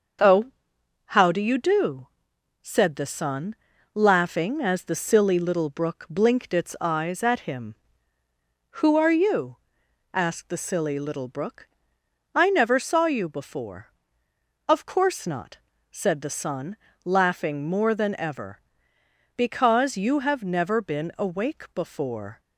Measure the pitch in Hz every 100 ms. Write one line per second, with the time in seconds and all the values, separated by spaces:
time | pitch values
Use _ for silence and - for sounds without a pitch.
0 | _ - 202 190 240 _ _ _ _ _
1 | _ 214 175 170 208 254 349 415 254 131
2 | 127 _ _ _ _ _ - - 185 143
3 | 143 - 151 135 180 - _ _ _ 214
4 | 208 180 175 175 170 302 220 180 - 160
5 | - 220 202 175 175 175 156 - 160 -
6 | - 160 226 247 - 175 165 - 170 156
7 | 165 180 233 240 - 131 110 110 _ _
8 | _ _ _ _ _ _ _ - 302 302
9 | 320 330 415 247 127 127 _ _ _ _
10 | _ - 170 - _ 175 - 175 151 143
11 | 147 143 123 131 180 - - _ _ _
12 | _ _ _ - 370 370 226 254 - 330
13 | 330 262 170 143 - 147 110 90 - _
14 | _ _ _ _ _ _ - 311 - -
15 | 381 - 180 135 - - _ _ _ -
16 | 208 151 147 - 170 135 143 208 _ _
17 | 180 190 180 180 160 147 147 190 220 214
18 | 208 - 156 135 98 - _ _ _ _
19 | _ _ _ - 240 - 247 233 269 196
20 | 208 294 262 285 190 175 175 220 220 147
21 | 165 - 202 170 247 - - - 165 -
22 | 135 113 101 - _